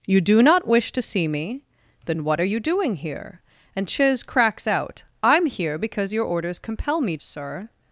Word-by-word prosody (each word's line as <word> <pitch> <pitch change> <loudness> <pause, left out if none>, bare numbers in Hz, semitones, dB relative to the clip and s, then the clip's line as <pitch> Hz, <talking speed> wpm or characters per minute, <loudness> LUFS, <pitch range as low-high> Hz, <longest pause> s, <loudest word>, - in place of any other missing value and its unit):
"You 195 0 +4
do 210 +6 +5
not 320 +3 +6
wish 235 0 +3
to 255 - -1
see 190 -7 -1
me? 160 - -5 0.4
Then 160 -2 -3
what 155 +1 0
are 175 - +2
you 210 +4 -1
doing 325 - -1
here?" 160 +3 -10 0.3
And 195 0 -3
Chiz 270 +3 +2
cracks 230 -5 +1
out: - - -2 0.2
"I'm 345 - +6
here 170 - -3
because 205 0 -4
your 225 +1 0
orders 175 0 -3
compel 290 +8 -3
me 180 - -2
sir." 145 +9 -10
205 Hz, 190 wpm, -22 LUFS, 170-245 Hz, 0.4 s, not